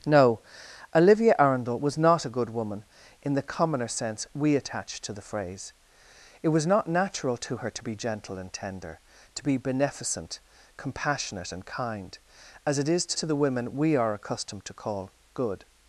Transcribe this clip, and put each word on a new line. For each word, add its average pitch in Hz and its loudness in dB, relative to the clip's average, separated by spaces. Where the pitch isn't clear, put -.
No; 135 8
Olivia 208 8
Arundel 127 4
was 139 -2
not 165 4
a 131 -4
good 117 -2
woman, 107 -4
in 143 -2
the 135 2
commoner 151 -2
sense 113 -6
we 151 2
attach - -4
to - -10
the 98 -12
phrase. 98 -8
It 170 0
was 156 2
not 196 2
natural 165 -2
to - -6
her 110 -6
to - -14
be 113 -6
gentle 107 -6
and 92 -12
tender, 90 -10
to - -10
be 139 2
beneficent, 131 -4
compassionate, 127 -6
and 90 -10
kind, 107 -8
as 143 0
it 143 0
is 170 0
to - -6
to - -4
the 151 0
women 123 0
we 151 2
are 113 2
accustomed 104 -8
to - -12
call 98 -6
"good." 104 -4